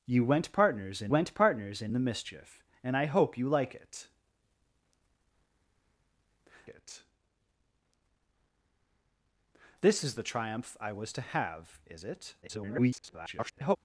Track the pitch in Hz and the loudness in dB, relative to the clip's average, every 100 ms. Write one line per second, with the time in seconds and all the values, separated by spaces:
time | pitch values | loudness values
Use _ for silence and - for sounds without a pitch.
0 | - 123 120 147 - - 202 113 95 95 | 2 2 4 2 0 4 4 2 -8 -8
1 | 104 147 180 - 214 131 101 101 107 120 | 2 2 2 4 4 4 -6 -8 -2 0
2 | 127 107 - 78 - - _ _ 127 131 | 0 -2 -8 -16 -20 -20 _ _ -2 0
3 | 151 175 151 117 127 147 131 - - - | 2 4 4 2 2 2 0 -6 -16 -16
4 | - _ _ _ _ _ _ _ _ _ | -16 _ _ _ _ _ _ _ _ _
5 | _ _ _ _ _ _ _ _ _ _ | _ _ _ _ _ _ _ _ _ _
6 | _ _ _ _ _ - - - - - | _ _ _ _ _ -20 -20 -20 -20 -20
7 | _ _ _ _ _ _ _ _ _ _ | _ _ _ _ _ _ _ _ _ _
8 | _ _ _ _ _ _ _ _ _ _ | _ _ _ _ _ _ _ _ _ _
9 | _ _ _ _ _ _ - _ 185 208 | _ _ _ _ _ _ -20 _ 4 4
10 | 143 117 107 123 110 113 - - 107 101 | -2 -4 -4 -4 -2 -4 -8 -10 -8 -6
11 | 110 - 127 160 101 80 85 - - 82 | -6 -8 -4 -2 -2 -6 -16 -20 -18 -12
12 | 98 175 - - - 107 101 123 123 123 | -10 -12 -14 -18 -12 -8 -4 2 2 2
13 | - 82 85 - 113 - 143 190 | -12 -14 -12 -8 -8 -4 0 2